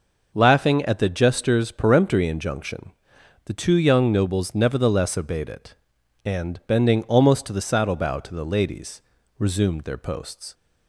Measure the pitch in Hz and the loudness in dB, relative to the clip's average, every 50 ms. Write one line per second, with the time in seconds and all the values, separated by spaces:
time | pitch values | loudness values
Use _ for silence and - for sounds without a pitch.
0 | _ _ _ _ _ _ _ 107 113 123 135 139 - 151 143 143 139 - 110 - | _ _ _ _ _ _ _ 2 4 4 4 4 2 0 0 0 0 -2 -2 0
1 | 104 95 87 - 123 123 127 - - 131 120 117 113 - - - - 110 120 156 | -2 -2 2 2 2 2 2 0 -2 0 0 0 0 -4 -6 -2 2 4 4 4
2 | 196 190 123 98 87 82 78 80 - 82 69 71 - - - - - 92 _ _ | 4 2 0 0 0 0 -2 -4 -6 -6 -8 -8 -10 -12 -14 -14 -16 -20 _ _
3 | _ _ _ _ _ _ _ _ _ - 104 - - 175 175 175 160 147 131 127 | _ _ _ _ _ _ _ _ _ -12 -10 -4 0 2 2 4 4 4 4 4
4 | 127 120 107 98 95 90 92 95 90 - - 104 113 120 131 131 127 117 101 98 | 4 2 2 2 0 0 -2 -4 -4 -4 -2 0 0 0 0 0 0 2 2 2
5 | 90 - - 95 80 - 85 80 76 - - - _ - _ _ _ _ _ _ | 0 -2 -4 -6 -6 -6 -6 -6 -6 -8 -12 -18 _ -20 _ _ _ _ _ _
6 | _ _ _ _ _ 104 98 90 85 85 87 90 _ - 110 117 120 117 113 110 | _ _ _ _ _ -6 -6 -4 -4 -6 -8 -10 _ -2 0 2 4 2 2 2
7 | 110 - 117 123 135 139 135 - - - 101 98 - - - 110 107 101 90 78 | 0 2 4 6 6 6 4 2 -2 -6 -6 -6 -4 -2 -2 -2 0 -2 -2 -2
8 | 82 73 65 71 - - 90 85 76 80 95 104 101 80 82 - - - - - | -2 -4 -4 -6 -10 -10 -10 -10 -6 -4 -2 -2 -2 -2 -4 -12 -14 -18 -18 -20
9 | _ _ _ _ _ _ _ _ 101 101 90 101 104 95 85 78 73 78 67 64 | _ _ _ _ _ _ _ _ -4 -2 0 0 0 0 0 -4 -8 -10 -12 -10
10 | - - 85 - - - - _ - - - _ _ _ _ _ _ | -8 -10 -10 -10 -10 -14 -18 _ -20 -20 -20 _ _ _ _ _ _